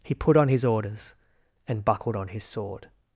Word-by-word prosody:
He - - -3
put 155 +2 +4
on 150 -2 +6
his 130 -1 +2
orders 110 -2 -2 0.5
and 110 -4 -5
buckled 110 +1 0
on 95 -1 -6
his 105 +1 -6
sword. 100 -3 -5
110 Hz, 190 wpm, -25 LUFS, 100-130 Hz, 0.5 s, on